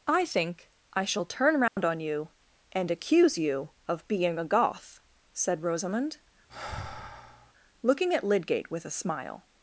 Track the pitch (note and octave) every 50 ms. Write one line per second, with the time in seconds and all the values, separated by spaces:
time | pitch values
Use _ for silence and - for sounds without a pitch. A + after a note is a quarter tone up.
0 | _ - D4+ F4+ F4+ D#4 - F#3+ D#3+ E3+ F3 - - _ _ _ _ _ - F#3+
1 | F#3+ - - G3+ F3 - - - B3+ D4+ D#4+ C#4+ B3 A3+ _ G3+ F3 E3 E3 D#3+
2 | D#3+ D#3 D3+ D3 D#3 - _ _ _ _ _ _ _ _ - F#3+ F3+ E3+ E3+ -
3 | - - D4+ E4+ E4+ D#4 - F3 D#3 D3+ C3+ C3+ D3 D#3 _ _ _ - F3 D#3+
4 | - - G#3+ F#3 F3 F3 E3+ E3 E3 D3+ G3 A3+ A3+ - - - - - - -
5 | _ _ _ _ _ _ _ - - F#3 F3+ D#3+ E3 E3+ E3 E3 G3 F3+ G3 A#3
6 | C#4 D#4 - - _ _ _ _ _ _ - - - - - - - - - -
7 | - - - - - - - - - _ _ _ _ _ _ _ - A3+ C#4 C#4
8 | F#4 F4+ F4+ - - G3+ G3+ G3 D#3+ - D3 G#2+ - - - E3 - D3 - -
9 | - F#3 D#3+ C#3 A#2+ C#2+ G#1 - _ _ _ _